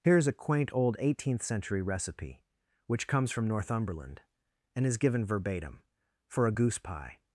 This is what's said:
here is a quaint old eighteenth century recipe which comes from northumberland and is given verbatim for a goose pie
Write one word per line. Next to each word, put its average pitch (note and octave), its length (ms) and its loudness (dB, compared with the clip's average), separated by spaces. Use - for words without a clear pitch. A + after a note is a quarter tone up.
here F3 140 8
is D3+ 100 6
a C3+ 60 2
quaint D3 400 0
old B2 240 2
eighteenth C3+ 460 0
century G2+ 400 -2
recipe F#2 580 -6
which A#2 220 -2
comes C3 240 2
from A2+ 160 -2
northumberland G#2 720 -4
and B2+ 100 0
is B2 100 0
given A#2+ 300 0
verbatim F#2 560 -4
for B2 180 2
a A2 60 2
goose A#2 280 2
pie D2+ 420 -12